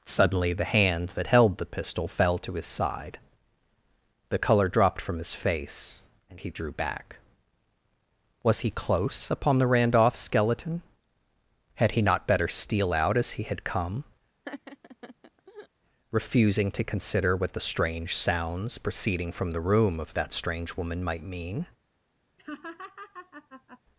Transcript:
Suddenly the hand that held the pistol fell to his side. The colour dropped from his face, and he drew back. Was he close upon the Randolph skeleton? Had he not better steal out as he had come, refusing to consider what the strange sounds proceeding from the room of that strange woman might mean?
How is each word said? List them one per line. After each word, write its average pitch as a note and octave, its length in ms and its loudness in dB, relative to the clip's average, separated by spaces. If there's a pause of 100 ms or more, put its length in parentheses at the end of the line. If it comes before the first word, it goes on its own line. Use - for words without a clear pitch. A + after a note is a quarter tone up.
Suddenly F2+ 480 2
the F#2+ 120 -2
hand F#2 440 2
that - 180 -6
held A#2 300 6
the E2+ 80 -4
pistol - 420 -4
fell F2+ 320 2
to - 140 -8
his E2 120 -4
side. - 540 -2 (1080)
The G2+ 100 -2
colour G2+ 280 4
dropped G2 340 2
from F2 160 -6
his - 160 -4
face, - 720 -2 (260)
and F2+ 100 -20
he F2 100 -8
drew D#2+ 220 -8
back. - 460 -8 (1300)
Was A2+ 180 4
he A2 100 -2
close - 580 -2
upon C#3 300 2
the C3 80 4
Randolph A#2+ 480 4
skeleton? A#2+ 680 0 (920)
Had A2 160 2
he A#2 100 0
not F#2+ 260 2
better F2+ 200 2
steal F#2+ 460 0
out D#2+ 240 2
as A#2+ 140 0
he - 120 -8
had - 200 -8
come, F#2+ 400 -4 (2000)
refusing G#2+ 600 2
to - 120 -4
consider F#2+ 520 2
what F#2 180 -4
the - 60 -8
strange E2 560 -2
sounds F2 640 0
proceeding F2 540 0
from F2+ 200 -4
the E2 100 -4
room F#2+ 380 2
of D#2 140 -10
that D#2 200 -4
strange E2+ 420 -4
woman E2+ 280 -4
might E2 200 -4
mean? F#2 440 -8 (2250)